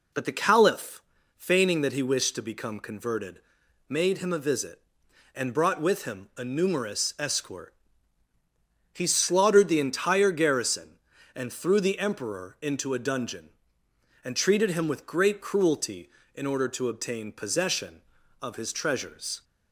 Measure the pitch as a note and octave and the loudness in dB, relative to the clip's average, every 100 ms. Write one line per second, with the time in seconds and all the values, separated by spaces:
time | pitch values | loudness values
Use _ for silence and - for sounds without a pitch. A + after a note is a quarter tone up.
0 | _ - C3+ B2+ - A3 G3+ - - - | _ -8 -6 -2 4 8 6 4 -10 -16
1 | _ _ _ _ - F#3 F#3+ E3 C#3 B2+ | _ _ _ _ 0 2 4 2 0 0
2 | B2+ C3 - - A2+ G#2+ A#2 G#2 - G#2 | 0 0 0 -4 -10 -8 -10 -10 -10 -8
3 | A#2+ A2 F#2+ F2 _ _ _ _ _ C#3+ | -4 -4 -6 -14 _ _ _ _ _ 0
4 | F#3 F#3 F3+ E3+ C#3 B2+ E2+ - _ _ | 0 0 -2 -2 0 -2 -2 -14 _ _
5 | _ _ _ - C3 A#2 E3+ E3 D#3 G3 | _ _ _ -6 -4 2 2 2 0 -2
6 | - G2 F#2+ - B2 C#3 F#3 D#3+ A2 G2+ | -4 -10 -14 -12 -6 -2 0 0 -4 -4
7 | - - D3 - - F#2 E2 _ _ _ | -4 -4 -4 -4 -6 -16 -16 _ _ _
8 | _ _ _ _ _ _ _ _ _ - | _ _ _ _ _ _ _ _ _ -4
9 | F3 - - F3 G#3 G3+ G3 D#3+ C3+ - | 0 0 2 4 8 8 8 2 2 -2
10 | F3 F#3+ G3+ D#3 D#3+ C3 A2+ - D#2 _ | 2 4 4 4 2 2 0 -4 -8 _
11 | _ _ - - B2 - D#3+ G#3 F#3+ G3 | _ _ -18 -10 -10 -4 2 4 2 0
12 | G3+ G3 A#2+ G2 F#2 - D3 C#3 C3+ C3 | -4 -4 -8 -8 -12 -8 -6 -4 -2 -2
13 | B2 C3+ A#2 F#2 D#2 _ _ _ _ _ | -2 -4 -4 -10 -16 _ _ _ _ _
14 | _ _ C3 A#2+ - G#3 G#3+ E3+ E3 B2+ | _ _ -8 0 4 4 2 0 -2 -2
15 | - D#3+ G3 G3+ - G3+ F3+ C#3+ - F#2 | -4 2 2 2 -2 2 4 2 -4 -8
16 | E2+ _ _ - C#3 C#3 B2+ B2+ B2+ A2 | -14 _ _ -8 -4 -2 -2 -2 -4 -4
17 | - A#2 G#2+ - G#2 D3 F#3 - F2+ E2 | -8 -8 -8 -10 -4 -2 0 -2 -6 -16
18 | _ _ _ _ B2+ A2 A2+ - D#3+ B2 | _ _ _ _ -12 -8 -8 -4 -2 -2
19 | F2 - - - _ _ _ | -4 -12 -10 -10 _ _ _